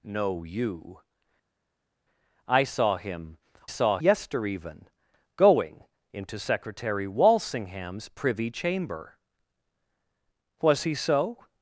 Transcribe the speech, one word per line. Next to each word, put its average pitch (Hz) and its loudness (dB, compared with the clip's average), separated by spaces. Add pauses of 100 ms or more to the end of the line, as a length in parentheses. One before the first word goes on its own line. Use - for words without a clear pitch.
Know 101 -2
you, 92 -6 (1400)
I 131 4
saw 107 0
him 85 -10 (280)
saw 104 0
yestereven 98 -2 (500)
going 135 4 (280)
into 101 -8
Secretary 104 -4
Walsingham's 101 0
privy 117 -4
chamber." 170 -6 (1400)
"Was 151 4
he 160 -2
so?" 160 0 (160)